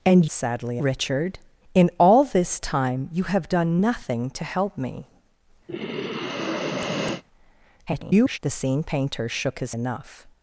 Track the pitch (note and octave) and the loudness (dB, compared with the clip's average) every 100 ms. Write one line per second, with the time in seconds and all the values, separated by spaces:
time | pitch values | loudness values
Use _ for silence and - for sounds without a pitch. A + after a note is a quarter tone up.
0 | F#3+ F3+ D#3 - A#2+ A#2+ A#2+ A#2+ C#3 C3 | 8 6 6 0 -4 -4 -4 -2 -2 -2
1 | - C3+ F3 - - _ - F#3 F3 - | -2 -2 -2 -8 -20 _ 0 4 4 6
2 | F3 A#3+ C#4+ F#3 F3 - - C#3+ B2+ B2+ | 8 8 6 2 0 -4 -4 -2 0 -2
3 | D3 E3+ E3+ F#3+ D#3 F3 E3 E3+ G#3+ A#3+ | -4 -4 0 -2 0 0 2 2 2 0
4 | - A#2 B2 - D#3+ F#3 G3 - B2+ - | -4 -4 -4 -6 -6 -2 -2 -4 -8 -8
5 | C3 _ _ _ _ _ - - - - | -18 _ _ _ _ _ -14 -10 -8 -8
6 | - - - - - D#4+ - - - - | -8 -8 -8 -8 -6 -6 -6 -6 -4 -4
7 | - - _ _ _ _ _ _ - D3+ | -4 -6 _ _ _ _ _ _ -8 -8
8 | - G3 C4 - D3 - C3 C3+ E3 D3 | 2 2 2 -2 -6 -4 -2 -2 -2 -4
9 | C3+ - A#2 - C#3 - B2+ A#2 B2 A#2 | -4 -4 -6 -4 -6 -4 -8 -6 -6 -6
10 | - - - _ | -12 -20 -20 _